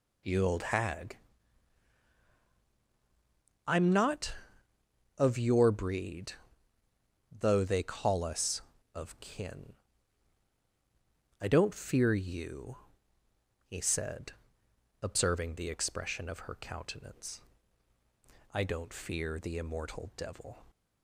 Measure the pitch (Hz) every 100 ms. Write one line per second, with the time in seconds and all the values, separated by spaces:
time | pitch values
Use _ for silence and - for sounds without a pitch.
0 | _ _ - 92 95 85 - 110 113 78
1 | 98 - _ _ _ _ _ _ _ _
2 | _ _ _ _ _ _ _ _ _ _
3 | _ _ _ _ _ _ - 170 175 190
4 | 247 302 - - - - _ _ _ _
5 | _ - 139 123 120 120 117 107 95 92
6 | 95 85 98 - - _ _ _ _ _
7 | _ _ _ 110 113 101 95 95 - -
8 | 104 92 82 80 - - - _ _ 82
9 | 80 - - - 95 98 - - _ _
10 | _ _ _ _ _ _ _ _ _ _
11 | _ _ _ _ 104 143 208 - - 131
12 | 120 107 92 87 82 71 64 131 - _
13 | _ _ _ _ _ _ _ 90 - -
14 | 101 - - - _ _ _ _ _ _
15 | 107 - 90 85 85 82 82 82 - -
16 | 85 - 85 87 - - - 85 - -
17 | - - - - - _ _ _ _ _
18 | _ _ - - _ 101 95 85 85 -
19 | - 85 80 80 85 85 82 80 78 -
20 | 90 - - - - - - _ _ _